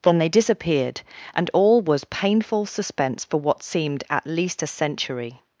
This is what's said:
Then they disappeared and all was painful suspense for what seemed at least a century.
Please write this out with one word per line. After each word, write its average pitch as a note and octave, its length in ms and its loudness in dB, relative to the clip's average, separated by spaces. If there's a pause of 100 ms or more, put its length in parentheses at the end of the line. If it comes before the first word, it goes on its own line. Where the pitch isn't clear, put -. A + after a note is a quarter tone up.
Then E3+ 140 6
they E3 120 2
disappeared D#3+ 720 0 (320)
and E3+ 200 -2
all G#3+ 280 6
was D3+ 240 0
painful G#3 600 0
suspense - 600 -4
for D#3+ 140 -2
what D3 240 0
seemed D3 460 -4
at D3 160 -2
least E3+ 380 -4
a D3+ 40 -6
century. B2+ 760 -6 (180)